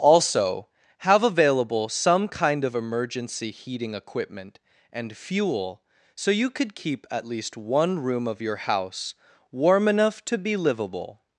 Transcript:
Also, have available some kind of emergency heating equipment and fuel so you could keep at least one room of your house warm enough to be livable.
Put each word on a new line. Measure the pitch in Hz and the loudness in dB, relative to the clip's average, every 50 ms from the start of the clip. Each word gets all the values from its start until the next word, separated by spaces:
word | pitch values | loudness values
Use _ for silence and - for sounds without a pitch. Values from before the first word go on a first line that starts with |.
Also, | 123 143 160 175 160 - - 120 101 92 92 101 - _ _ _ _ _ _ _ | 8 8 8 8 6 2 0 0 0 0 -2 -6 -10 _ _ _ _ _ _ _
have | - 180 196 208 220 | 4 4 4 6 4
available | 240 180 170 156 143 135 131 120 113 120 110 107 | 2 4 6 6 6 6 2 0 0 -2 -2 -2
some | 110 - - - 180 175 190 208 | -2 -4 0 2 4 4 4 2
kind | 202 - - 175 151 147 147 135 | -2 -4 0 0 0 2 0 -2
of | 127 120 | -2 -2
emergency | 120 113 113 117 120 123 120 - 127 120 110 - - 117 110 | -4 -4 -2 -2 -2 -4 -4 -6 -8 -8 -8 -8 -8 -8 -8
heating | 101 - - 131 127 120 120 110 107 | -8 -10 -12 -10 -8 -8 -6 -8 -8
equipment | 101 _ - - 127 - - - 101 95 98 _ - _ _ _ _ _ _ - | -10 _ -8 -6 -6 -6 -6 -10 -16 -16 -16 _ -20 _ _ _ _ _ _ -10
and | 117 117 110 107 | -10 -10 -10 -12
fuel | - - - 180 202 208 185 135 104 92 92 92 _ _ _ _ _ _ _ _ | -14 -10 -6 -2 -2 0 0 -2 -2 -4 -6 -8 _ _ _ _ _ _ _ _
so | - - 196 | -4 0 0
you | 208 208 247 262 | 2 2 0 -2
could | 254 - 277 214 - | -2 -4 -6 -6 -6
keep | - - 160 139 113 - _ | -8 -4 -4 -4 -4 -6 _
at | 117 117 113 | -6 -6 -6
least | 117 120 110 107 - - | -4 -8 -6 -8 -8 -12
one | 117 107 107 127 147 160 180 190 170 | -12 -6 0 2 2 2 2 0 -2
room | 131 127 123 120 120 | -2 -2 -2 -2 -2
of | 117 110 - | -4 -4 -4
your | 113 107 107 | -4 -4 -4
house | 101 - - 107 98 92 92 - - - - - _ _ _ _ _ _ _ | -4 -2 0 0 0 -2 -4 -10 -10 -12 -12 -12 _ _ _ _ _ _ _
warm | - 127 147 175 190 202 208 214 | -6 2 4 4 4 6 4 2
enough | 208 208 214 220 208 - _ | 4 4 2 2 0 -4 _
to | - 240 | -4 -4
be | 196 180 214 214 | -4 -2 -2 -2
livable. | 196 170 147 123 110 107 95 92 90 85 - 101 _ _ _ _ | 2 2 2 2 2 -4 -4 -4 -8 -8 -8 -14 _ _ _ _